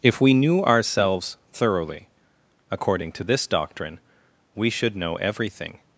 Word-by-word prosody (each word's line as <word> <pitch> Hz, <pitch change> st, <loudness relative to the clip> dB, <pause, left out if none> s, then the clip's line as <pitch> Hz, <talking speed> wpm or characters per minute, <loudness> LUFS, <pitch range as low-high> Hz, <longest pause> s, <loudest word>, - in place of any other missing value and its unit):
If 120 Hz, -3 st, +5 dB
we 135 Hz, 0 st, +7 dB
knew 160 Hz, +9 st, +4 dB
ourselves 100 Hz, -, +2 dB, 0.2 s
thoroughly, 95 Hz, -9 st, -2 dB, 0.6 s
according 80 Hz, -1 st, -2 dB
to -, -, -9 dB
this -, -, 0 dB
doctrine, -, -, -4 dB, 0.6 s
we 115 Hz, +3 st, 0 dB
should 115 Hz, -1 st, -1 dB
know 85 Hz, -3 st, -4 dB
everything. 105 Hz, +2 st, -5 dB
110 Hz, 130 wpm, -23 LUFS, 95-120 Hz, 0.6 s, we